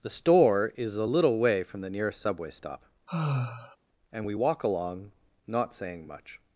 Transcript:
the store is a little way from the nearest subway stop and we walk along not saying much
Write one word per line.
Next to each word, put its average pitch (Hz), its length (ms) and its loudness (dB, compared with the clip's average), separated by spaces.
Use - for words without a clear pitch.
the 113 60 -8
store 120 640 6
is 110 200 -6
a 107 100 0
little 127 360 2
way 110 220 4
from 98 200 -8
the 95 80 -6
nearest 101 320 -4
subway 85 300 -4
stop - 320 -12
and 110 160 -6
we 104 80 -4
walk 127 320 0
along 92 480 -4
not 110 260 -2
saying 87 360 -10
much - 340 -18